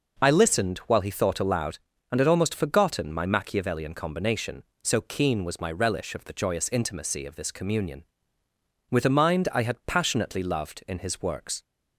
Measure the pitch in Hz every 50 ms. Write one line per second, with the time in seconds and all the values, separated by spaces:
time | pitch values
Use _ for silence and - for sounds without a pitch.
0 | _ _ _ - 131 139 147 175 226 226 - - 101 92 92 - - - 117 107
1 | 90 101 - - 113 98 92 - 101 95 92 85 76 76 - - _ _ _ _
2 | _ _ - 123 135 156 170 170 165 - - - 160 147 - 208 202 175 - -
3 | 80 76 80 82 85 92 104 101 - - - 101 92 95 85 78 78 76 82 -
4 | - 80 73 80 92 113 113 - - - 67 67 - _ _ _ _ - - 110
5 | - _ - - 147 139 120 104 90 85 85 - 87 82 82 87 113 117 98 71
6 | - - - 87 - - 78 - 107 92 87 82 - - 123 120 117 - 101 78
7 | 71 - - 73 67 69 71 - 76 - - - 92 98 107 110 101 82 67 69
8 | - _ _ _ _ _ _ _ _ _ _ _ _ _ _ _ _ _ 127 123
9 | - 131 135 147 151 170 180 185 185 - - 123 113 117 120 _ _ - - 180
10 | 165 - - 120 95 - - 95 92 90 82 78 76 - - - - - 95 85
11 | - 92 - - - 90 76 - _ - - - _ _ _ _ _ _ _